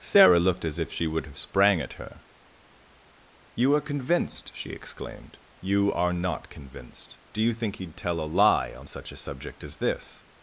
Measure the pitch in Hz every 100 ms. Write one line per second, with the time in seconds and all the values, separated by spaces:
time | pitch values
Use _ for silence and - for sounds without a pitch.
0 | - 101 95 87 90 90 82 76 78 -
1 | 82 80 69 69 - 95 101 90 65 -
2 | 64 - - - - - - - - -
3 | - - - - - - 127 147 139 143
4 | 127 170 107 - - - - - - -
5 | 65 55 110 - - - 92 101 101 -
6 | 87 87 90 80 - 78 67 67 62 -
7 | - - _ 107 113 113 110 - 90 -
8 | 90 85 78 85 107 80 62 58 71 -
9 | - 71 - 69 73 - 76 - 120 -
10 | - - - -